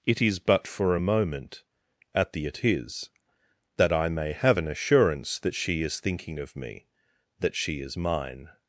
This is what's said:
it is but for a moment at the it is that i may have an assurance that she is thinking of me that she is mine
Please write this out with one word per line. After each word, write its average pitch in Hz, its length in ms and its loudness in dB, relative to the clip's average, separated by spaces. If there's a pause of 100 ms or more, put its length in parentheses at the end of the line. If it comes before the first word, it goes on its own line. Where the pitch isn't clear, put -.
it 117 160 2
is 104 180 2
but - 280 4
for 92 280 0
a 87 40 0
moment 87 680 -2 (500)
at 95 180 0
the 76 140 -4
it - 180 -6
is 71 460 -2 (640)
that 87 160 4
i 80 160 2
may 78 240 -2
have 123 260 2
an 82 100 -2
assurance 78 720 2
that - 160 -2
she 82 280 -2
is - 180 -4
thinking 85 380 -4
of 71 180 -10
me 58 300 -12 (520)
that - 160 -2
she 73 260 -4
is 69 180 -8
mine 73 520 -4 (200)